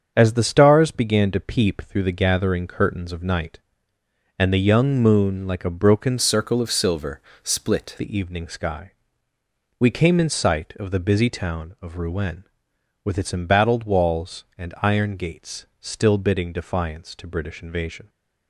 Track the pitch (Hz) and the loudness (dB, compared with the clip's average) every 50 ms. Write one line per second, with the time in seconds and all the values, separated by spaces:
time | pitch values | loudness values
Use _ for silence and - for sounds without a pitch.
0 | _ _ _ 117 117 110 113 120 110 - - - 143 143 147 156 160 151 - - | _ _ _ 4 4 4 4 0 -2 2 6 6 8 8 8 6 4 2 0 -4
1 | 120 107 107 104 101 98 92 92 - - - 131 113 98 - - - - - 101 | -2 2 2 2 2 2 0 -4 -6 -4 -2 0 0 0 0 -4 -14 -6 -4 -2
2 | 92 95 90 90 92 92 92 90 98 95 90 87 87 87 - - 101 92 - 90 | -2 -2 0 0 0 2 2 2 0 0 -2 -2 -4 -8 -2 -2 -2 0 0 -6
3 | 87 87 87 85 90 92 92 87 82 80 - _ _ _ _ _ _ _ _ _ | -10 -10 -10 -6 -4 -2 -2 -2 -4 -6 -14 _ _ _ _ _ _ _ _ _
4 | _ _ _ _ _ _ _ - 92 92 95 95 95 101 104 117 131 143 139 127 | _ _ _ _ _ _ _ 0 2 2 2 2 4 4 4 4 4 2 2 4
5 | 117 110 107 104 101 98 95 95 95 95 92 90 - 90 87 87 104 104 107 - | 4 6 6 4 2 0 -2 -4 -6 -6 -6 -4 -6 -6 -4 2 4 4 4 4
6 | - 131 127 123 - - - 107 107 - 120 123 120 110 - - - 98 85 78 | 2 -4 -2 -2 -2 0 0 -2 0 0 -2 -2 -2 -2 -2 -2 0 -2 -2 -2
7 | 73 71 69 - _ - - _ _ - - - _ - 104 82 - - - - | -6 -10 -10 -12 _ -20 -20 _ _ -6 -6 -4 _ -2 -2 -2 -2 -10 -10 -10
8 | - - 107 101 92 87 87 85 82 82 - - - 82 78 80 85 98 _ _ | -8 -6 -4 -6 -6 -4 -8 -10 -10 -10 -10 -8 -6 -6 -6 -8 -14 -20 _ _
9 | _ _ _ _ _ _ _ _ _ _ _ _ _ _ _ _ 123 123 - - | _ _ _ _ _ _ _ _ _ _ _ _ _ _ _ _ 2 2 4 4
10 | 156 170 180 175 165 151 - - - 95 82 76 - _ - - 104 95 98 92 | 4 4 4 4 2 0 -2 0 0 0 0 0 -4 _ -12 -12 -8 -4 -4 -2
11 | 87 104 104 101 117 120 - - 101 87 82 82 80 82 92 _ - 85 82 87 | 0 2 2 2 2 0 -2 -4 -6 -6 -6 -8 -10 -14 -16 _ -16 -12 -8 -8
12 | 85 85 85 98 101 90 82 90 - _ _ _ _ _ _ _ _ _ _ _ | -6 -6 -4 -4 -4 -6 -6 -10 -18 _ _ _ _ _ _ _ _ _ _ _
13 | _ 104 90 104 92 - - 90 87 85 98 101 110 117 120 120 113 107 101 92 | _ -4 -4 -4 -4 -4 -6 -6 2 2 4 4 4 4 2 0 0 0 0 2
14 | 87 85 82 82 85 - - - _ _ _ - 90 87 - - - 104 104 104 | 2 2 0 -4 -6 -10 -14 -20 _ _ _ -12 -12 -12 -8 -2 0 0 2 2
15 | 104 104 101 90 92 82 - - _ - - - - _ _ _ - - - _ | 0 -2 -4 -6 -8 -10 -10 -12 _ -16 -16 -16 -16 _ _ _ -14 -14 -6 _
16 | - 107 104 101 95 101 95 87 87 85 82 87 82 - - 90 85 80 78 80 | 2 2 2 4 2 0 0 0 -4 -6 -6 -10 -8 -4 -4 -4 -4 -4 -8 -12
17 | - - - - - 85 82 85 76 80 - - 87 82 82 85 82 80 - - | -18 -20 -20 -18 -16 -8 -8 -8 -8 -8 -12 -14 -14 -8 -6 -6 -6 -6 -10 -14
18 | 107 _ _ _ _ _ _ _ _ | -20 _ _ _ _ _ _ _ _